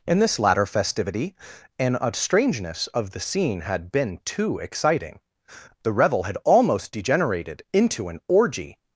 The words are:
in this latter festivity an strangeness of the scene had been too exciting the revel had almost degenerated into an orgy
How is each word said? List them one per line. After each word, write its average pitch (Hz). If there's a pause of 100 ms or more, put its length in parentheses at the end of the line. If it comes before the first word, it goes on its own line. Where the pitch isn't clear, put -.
in 175
this 226
latter 101
festivity 104 (420)
an 127 (200)
strangeness 139
of 107
the 92
scene 127
had 90
been 117
too 202
exciting 123 (640)
the 113
revel 120
had 92
almost 170
degenerated 104 (100)
into 190
an 85
orgy 165 (180)